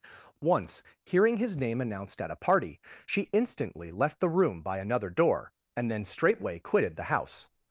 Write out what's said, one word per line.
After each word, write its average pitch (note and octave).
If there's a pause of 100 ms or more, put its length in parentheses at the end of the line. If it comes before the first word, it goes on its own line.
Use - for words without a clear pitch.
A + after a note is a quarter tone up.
(400)
Once, C#3+ (240)
hearing G#3+
his G#3
name B2
announced G2+
at E2
a D#2+
party, C3 (260)
she -
instantly G#2
left A#2+
the F3+
room D#3+
by F#2+
another G#2
door B2 (240)
and A#2+
then G#2
straightway G#2
quitted G#2+
the -
house. - (200)